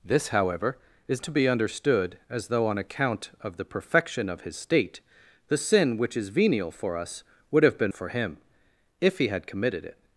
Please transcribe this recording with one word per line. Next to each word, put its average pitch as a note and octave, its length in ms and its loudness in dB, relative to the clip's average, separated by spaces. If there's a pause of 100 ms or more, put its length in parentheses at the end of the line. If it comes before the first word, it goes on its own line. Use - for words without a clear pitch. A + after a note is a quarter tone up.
This, A#2+ 260 2
however, G2+ 480 0 (300)
is B2+ 160 -4
to D#3+ 80 -10
be C#3+ 160 2
understood A2 680 0 (120)
as A#2+ 180 -8
though A#2 180 0
on G#2 120 0
account A2+ 520 -4 (100)
of F#2 160 -10
the F#2+ 80 -8
perfection A2 680 -2
of F2 120 -8
his E2+ 140 -10
state, - 440 0 (480)
the D3 100 0
sin D3+ 380 4
which A#2 200 -2
is G2+ 140 -4
venial A#2 420 2
for F2+ 240 -6
us - 280 -8 (260)
would D#3 140 6
have C3 140 4
been G#2 160 0
for F#2 180 -8
him, G#2 300 -4 (600)
if F#3 180 2
he B2 100 2
had G2 180 -4
committed G2 380 -4
it. E2+ 140 -16 (180)